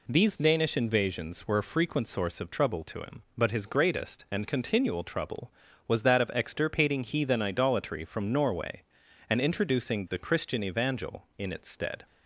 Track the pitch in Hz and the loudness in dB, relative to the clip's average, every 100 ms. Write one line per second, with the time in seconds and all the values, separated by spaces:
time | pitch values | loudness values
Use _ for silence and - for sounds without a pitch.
0 | - 131 214 - 156 160 156 147 117 107 | 2 4 4 4 2 4 2 2 2 4
1 | 98 90 80 87 - 104 - 160 170 143 | 2 -2 -6 -8 0 0 2 0 0 0
2 | 113 - 87 - 87 - 135 107 82 82 | -2 -2 -2 -2 -6 0 0 0 -6 -10
3 | 82 120 _ - 113 110 101 139 175 - | -10 -14 _ 0 2 2 0 2 2 0
4 | - - - 101 104 135 120 226 262 85 | -6 -12 -6 -4 -2 -4 0 2 2 -2
5 | 82 - 80 - - _ - - - 113 | -4 -4 -4 -8 -10 _ -20 -20 0 2
6 | 127 127 120 123 - - 156 - 147 139 | 6 4 4 0 -2 -2 -2 2 2 2
7 | 120 151 135 120 104 98 131 117 - 78 | -2 -2 2 2 2 2 2 2 -2 -8
8 | 80 113 101 135 139 87 - - _ _ | -6 -4 0 2 0 0 -4 -10 _ _
9 | _ - - 117 143 170 180 131 - 110 | _ -20 -2 0 2 0 0 0 0 -4
10 | 92 92 - 165 - 120 98 90 127 127 | -2 -6 0 -2 0 -4 -2 -2 -2 -2
11 | - - _ - 98 87 - - - - | -6 -10 _ -8 -6 -6 -10 -6 -6 -6
12 | - _ | -14 _